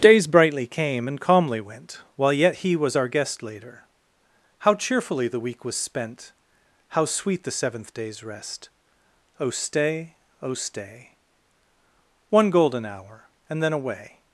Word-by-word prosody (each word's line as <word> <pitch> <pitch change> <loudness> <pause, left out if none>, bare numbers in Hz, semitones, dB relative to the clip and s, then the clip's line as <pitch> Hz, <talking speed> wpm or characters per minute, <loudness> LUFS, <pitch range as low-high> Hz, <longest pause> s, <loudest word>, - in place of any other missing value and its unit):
Days 215 -3 +10
brightly 155 -5 +5
came 130 -2 -3
and 140 +1 -7
calmly 165 -11 +4
went, 110 +2 -16
While 140 0 +3
yet 170 +6 +4
he 185 -3 0
was 150 -2 -1
our 135 -3 +2
guest; 140 0 -2
later 115 +2 -14 0.7
How 210 - +5
cheerfully 210 - -1
the 120 +1 -5
week 120 +1 -8
was 120 -2 -6
spent! 115 +2 -6 0.6
How 160 -1 +1
sweet 185 +3 -2
the - - -6
seventh 120 -4 -5
day's 110 -1 -10
rest! 105 -1 -11 0.7
Oh - - -2
stay, 160 +2 -2 0.3
oh 130 0 -5
stay. 110 0 -9 1.1
One 215 -1 +6
golden 145 - +3
hour, 100 +2 -15 0.3
and 155 0 -4
then 160 0 +1
away. 135 -4 -7
135 Hz, 145 wpm, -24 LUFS, 115-160 Hz, 1.1 s, Days